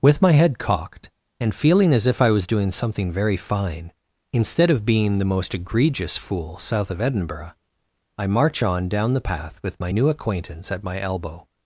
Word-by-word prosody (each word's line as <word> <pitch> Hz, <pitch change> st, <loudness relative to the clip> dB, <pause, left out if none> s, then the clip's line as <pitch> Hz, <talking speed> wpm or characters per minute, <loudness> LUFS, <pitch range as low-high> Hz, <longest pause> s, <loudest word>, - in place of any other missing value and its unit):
With 145 Hz, +2 st, +6 dB
my 185 Hz, -2 st, +6 dB
head 155 Hz, -4 st, +5 dB
cocked -, -, -4 dB, 0.3 s
and 110 Hz, -3 st, -1 dB
feeling 175 Hz, +2 st, +4 dB
as 120 Hz, 0 st, +3 dB
if 125 Hz, +1 st, +3 dB
I 115 Hz, -, +5 dB
was 105 Hz, -4 st, +1 dB
doing 100 Hz, -3 st, 0 dB
something 100 Hz, -3 st, -2 dB
very 100 Hz, +2 st, 0 dB
fine, 90 Hz, -3 st, -5 dB, 0.4 s
instead 165 Hz, +9 st, +5 dB
of 130 Hz, -9 st, +1 dB
being 105 Hz, -3 st, +2 dB
the 100 Hz, -, 0 dB
most 95 Hz, -1 st, -1 dB
egregious 115 Hz, -, 0 dB
fool 85 Hz, -3 st, -7 dB
south 105 Hz, -2 st, -1 dB
of 95 Hz, -, -6 dB
Edinburgh, 85 Hz, -, -3 dB, 0.7 s
I 100 Hz, -, -4 dB
march 120 Hz, +11 st, +2 dB
on 90 Hz, 0 st, 0 dB
down 105 Hz, +5 st, -1 dB
the 135 Hz, -, +1 dB
path 80 Hz, -8 st, -7 dB
with -, -, -7 dB
my 90 Hz, +1 st, -5 dB
new 120 Hz, +11 st, +2 dB
acquaintance 95 Hz, -, -6 dB
at 100 Hz, +1 st, -5 dB
my 95 Hz, 0 st, -6 dB
elbow. 85 Hz, -4 st, -7 dB
100 Hz, 190 wpm, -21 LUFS, 90-120 Hz, 0.7 s, With